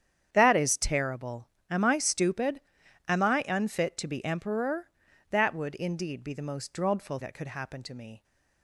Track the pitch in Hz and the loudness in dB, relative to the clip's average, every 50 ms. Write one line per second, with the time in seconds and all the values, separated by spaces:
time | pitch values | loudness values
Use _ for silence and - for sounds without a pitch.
0 | _ _ _ _ _ _ - 202 226 254 233 170 147 135 - - - - 156 139 | _ _ _ _ _ _ 6 8 8 8 8 6 4 2 0 0 0 0 0 0
1 | 139 131 131 123 127 123 120 120 120 _ _ _ _ _ 175 180 202 233 277 302 | 0 -2 -6 -8 -8 -10 -10 -10 -12 _ _ _ _ _ 0 2 4 4 2 2
2 | - - - - 180 180 190 - 240 277 285 269 _ _ _ _ _ - _ _ | 0 -2 2 2 2 2 2 0 -2 -2 -2 -4 _ _ _ _ _ -20 _ _
3 | _ - 180 185 190 208 240 294 - - 185 196 214 208 - - 165 180 _ - | _ -2 0 2 4 2 2 0 0 -2 0 0 0 0 0 0 0 0 _ -6
4 | - 147 147 127 - 156 165 175 - 208 208 220 240 262 302 339 349 _ _ _ | -6 -6 -6 -6 -4 -4 -4 -4 -4 -4 -2 -2 -2 -2 -4 -4 -8 _ _ _
5 | _ _ _ _ _ _ - 208 220 214 - 160 151 147 147 - 175 180 175 165 | _ _ _ _ _ _ 2 2 2 2 0 -4 -6 -6 -6 -4 -4 -4 -4 -4
6 | 180 160 143 120 123 147 143 139 147 147 143 135 - - - - 180 190 202 196 | -6 -6 -8 -8 -8 -10 -8 -6 -6 -6 -6 -8 -10 -10 -6 -2 0 0 0 -2
7 | - - 143 131 131 120 - - 160 139 117 143 131 _ - 131 123 - 127 123 | -4 -6 -8 -6 -6 -10 -10 -10 -12 -10 -8 -10 -10 _ -10 -14 -12 -12 -14 -12
8 | 117 110 113 113 _ _ _ _ _ _ _ _ | -12 -14 -16 -18 _ _ _ _ _ _ _ _